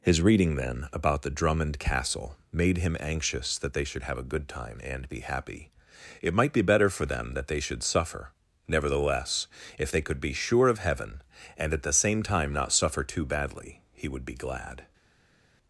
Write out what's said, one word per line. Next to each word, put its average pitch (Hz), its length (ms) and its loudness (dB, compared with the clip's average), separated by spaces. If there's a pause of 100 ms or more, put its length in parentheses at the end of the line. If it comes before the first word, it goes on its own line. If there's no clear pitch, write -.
His 82 200 4
reading 92 340 6
then 62 380 -4
about 71 280 2
the 71 80 -4
Drummond 78 480 0
Castle - 580 -2 (160)
made 87 280 2
him 85 200 0
anxious 76 600 -4
that 71 140 -4
they 71 100 -2
should 69 180 -6
have 65 160 -4
a 64 60 -8
good 71 260 -4
time 57 340 -10
and 65 240 -8
be 62 120 -8
happy. - 500 -8 (540)
It 127 100 2
might 123 200 4
be 113 100 4
better 101 260 6
for - 160 0
them 64 300 -4
that 71 120 -4
they 76 120 -2
should 60 240 -4
suffer; - 480 -2 (360)
nevertheless, 71 760 0 (320)
if - 140 -2
they 82 100 2
could 73 180 -4
be 71 140 -4
sure 123 360 4
of 110 100 2
heaven 62 420 -4 (340)
and 78 160 -2
at 78 120 0
the 82 100 0
same 107 300 4
time 80 280 2
not 71 220 0
suffer 78 300 2
too 76 240 -4
badly 71 560 -6 (100)
he - 140 -8
would 65 180 -6
be 62 80 -8
glad. 64 540 -8 (840)